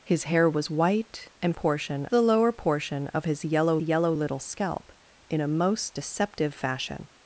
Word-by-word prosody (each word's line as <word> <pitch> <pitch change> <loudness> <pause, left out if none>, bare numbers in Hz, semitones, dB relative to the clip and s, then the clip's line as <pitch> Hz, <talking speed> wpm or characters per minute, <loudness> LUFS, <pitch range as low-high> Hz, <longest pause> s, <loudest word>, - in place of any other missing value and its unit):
His 170 -4 0
hair 165 +2 +5
was 150 0 -2
white, 180 +8 0
and 175 -1 +1
portion 150 -3 -2
the 240 - +5
lower 230 0 +5
portion 150 -7 -2
of 160 - -3
his 150 -1 -2
yellow 160 +1 +3
yellow 165 +1 +2
little 150 -4 -2
scalp - - -5 0.4
in 160 - 0
a 145 - -1
most 180 +8 0
deceptive 155 0 -3
fashion. 130 -1 -5
160 Hz, 165 wpm, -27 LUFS, 150-175 Hz, 0.4 s, hair